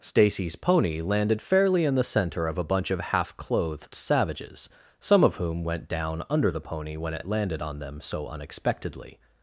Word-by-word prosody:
Stacy's 95 -5 +3
pony 125 - +2
landed 105 +4 +1
fairly 190 -3 +4
in 140 -3 +2
the 130 - +4
center 90 -8 0
of 80 - -4
a 90 - 0
bunch 95 +3 0
of - - 0
half - - -1
clothed 80 -2 -3
savages; - - 0 0.3
some - - +6
of - - +5
whom 85 -1 -3
went 85 0 -4
down 80 0 -3
under 150 -8 +3
the 80 - -5
pony 80 -1 -7
when 80 0 -4
it 80 0 -6
it 80 +3 -9
landed 100 -6 -2
on 75 -1 -6
them 75 +1 -9
so - - -3
unexpectedly. - - -5
85 Hz, 190 wpm, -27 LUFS, 80-105 Hz, 0.3 s, some